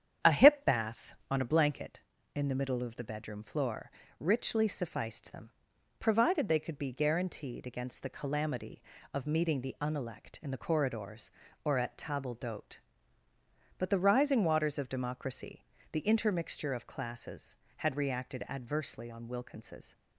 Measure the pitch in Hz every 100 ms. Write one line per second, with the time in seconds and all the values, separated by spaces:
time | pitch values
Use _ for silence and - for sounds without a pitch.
0 | _ _ 170 143 285 294 - 120 110 113
1 | - - _ 135 127 160 147 - 143 -
2 | _ _ _ 147 143 135 135 123 123 113
3 | 113 107 110 104 107 156 131 - - -
4 | - _ 151 226 - 220 214 - 175 139
5 | 113 - - - 113 _ _ _ _ _
6 | - 208 254 370 196 160 - 147 139 123
7 | 151 165 185 - 135 123 123 - 123 -
8 | - - 135 147 151 131 113 - - -
9 | - 143 127 160 165 139 131 - 147 156
10 | 117 107 - - 143 131 - 160 135 113
11 | 104 107 - - - _ 151 131 123 -
12 | - 143 135 120 120 104 _ - _ _
13 | _ _ _ _ _ _ _ _ 185 190
14 | 190 233 285 262 175 156 151 147 131 127
15 | 123 127 131 - - - _ _ - 156
16 | 202 220 220 180 165 - 147 123 - -
17 | 120 120 - 90 - - _ - - 135
18 | 139 127 127 127 - 135 120 151 151 -
19 | 117 117 117 123 120 107 - 58 - -
20 | _